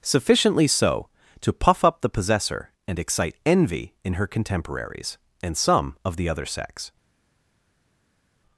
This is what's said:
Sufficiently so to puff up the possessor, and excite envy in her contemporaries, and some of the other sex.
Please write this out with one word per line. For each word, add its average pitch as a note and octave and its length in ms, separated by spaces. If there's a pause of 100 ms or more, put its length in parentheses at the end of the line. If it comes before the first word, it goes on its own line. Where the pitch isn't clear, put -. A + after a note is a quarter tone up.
Sufficiently E3 640
so D#2 440 (320)
to - 120
puff - 320
up E3 160
the A#2+ 80
possessor, G2+ 600 (180)
and E2+ 120
excite E2+ 360 (100)
envy C#3+ 480 (100)
in F#2+ 100
her G2 140
contemporaries, B1+ 920 (260)
and E2+ 140
some D#2+ 460
of E2+ 140
the F2 120
other D#2 160
sex. - 460 (1700)